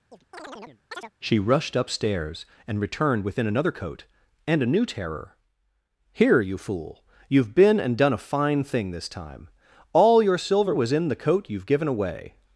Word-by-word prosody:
She 115 Hz, -, +1 dB
rushed 130 Hz, +8 st, 0 dB
upstairs 95 Hz, -10 st, -3 dB, 0.2 s
and 105 Hz, -2 st, -5 dB
returned 120 Hz, 0 st, -1 dB
within 105 Hz, +4 st, -3 dB
another 105 Hz, -, 0 dB
coat -, -, -11 dB, 0.4 s
and 160 Hz, 0 st, +2 dB
a 120 Hz, -2 st, 0 dB
new 220 Hz, +6 st, +2 dB
terror. 80 Hz, -, -10 dB, 0.8 s
"Here, -, -, +4 dB
you 95 Hz, -1 st, -6 dB
fool, -, -, -10 dB, 0.2 s
you've 130 Hz, -6 st, +2 dB
been 210 Hz, +6 st, +7 dB
and 125 Hz, -, -2 dB
done 140 Hz, +2 st, +4 dB
a 110 Hz, -, -6 dB
fine 145 Hz, -1 st, 0 dB
thing 125 Hz, -8 st, -4 dB
this 85 Hz, -2 st, -9 dB
time! -, -, -15 dB, 0.4 s
All 225 Hz, +1 st, +7 dB
your 190 Hz, -5 st, +2 dB
silver 200 Hz, +1 st, +1 dB
was 115 Hz, -, -1 dB
in 155 Hz, +2 st, 0 dB
the -, -, -6 dB
coat 180 Hz, +7 st, 0 dB
you've 100 Hz, -3 st, -9 dB
given 145 Hz, +3 st, +2 dB
away!" 100 Hz, -, -5 dB
130 Hz, 160 wpm, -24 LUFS, 105-155 Hz, 0.8 s, been